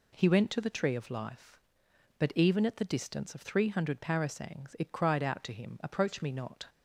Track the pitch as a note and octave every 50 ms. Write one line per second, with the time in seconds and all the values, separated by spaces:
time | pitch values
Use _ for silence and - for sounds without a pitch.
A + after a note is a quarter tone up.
0 | _ _ - - - F3+ F3 G3 G#3+ - - A#3+ G#3+ A3+ - - - C#3+ B2 A#2+
1 | - - B2+ A2+ A2 A2 B2 - - - - _ _ _ _ _ _ _ _ _
2 | _ _ _ _ D#3 C#3+ - D#3+ E3 F#3 F#3 - G#3 A#3 - - G#3 - - B2+
3 | - - - C#3 C#3 - - - - - - F#3+ G#3+ A3 G3+ F#3+ D#3+ D3+ C#3 -
4 | - - E3 D#3+ D#3 C#3+ - - - - - - C3+ C3+ - - D#3+ _ - -
5 | E3+ E3 D#3 C#3+ C#3+ C#3 C3 - - - A2+ G#2 A#2+ - A#2 - - C#3+ - -
6 | G3 G3+ - - D#3+ C#3+ B2+ C3 B2+ - - _ - - _ _